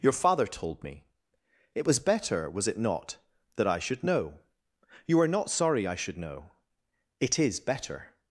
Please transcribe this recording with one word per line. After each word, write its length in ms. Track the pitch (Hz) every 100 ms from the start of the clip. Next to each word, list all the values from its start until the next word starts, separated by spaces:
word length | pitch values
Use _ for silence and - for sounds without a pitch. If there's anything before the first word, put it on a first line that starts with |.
"Your 100 | 131
father 360 | - 180 175 110
told 360 | - 82 78
me. 220 | 71 71 _ _ _ _ _ _ _
It 100 | 113
was 140 | - 147
better, 500 | - 214 - 92 78
was 180 | 87 107
it 100 | 101
not? 400 | 113 82 - - _ _ _
that 120 | - 98
I 120 | 87
should 240 | - 123
know. 360 | 180 165 80 73 _ _ _ _ _ -
You 140 | - 165
are 60 | 160
not 220 | 196 -
sorry 360 | - 165 135
I 100 | 95
should 220 | 90 - 82
know?" 340 | 82 69 82 _ _ _ _ _ _ _
"It 180 | 131 -
is 220 | 143 -
better." 560 | - 131 - 69 - _ _